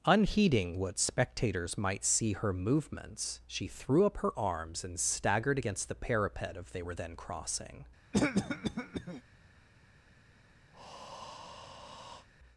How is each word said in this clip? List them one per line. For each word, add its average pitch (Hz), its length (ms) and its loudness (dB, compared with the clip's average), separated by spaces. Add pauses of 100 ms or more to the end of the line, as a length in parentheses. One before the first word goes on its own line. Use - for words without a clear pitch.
Unheeding 156 720 6
what 92 180 -2
spectators 92 800 0
might 98 260 0
see - 300 2
her 101 180 0
movements, 101 960 -2
she - 220 -6
threw - 360 4
up 202 140 4
her 202 200 -2
arms 85 460 -2
and 87 160 -6
staggered 113 600 2
against 107 320 -4
the - 60 -6
parapet 98 600 -2
of 90 160 -12
they 90 100 -6
were 87 160 -6
then 85 220 -8
crossing. - 720 -8 (4000)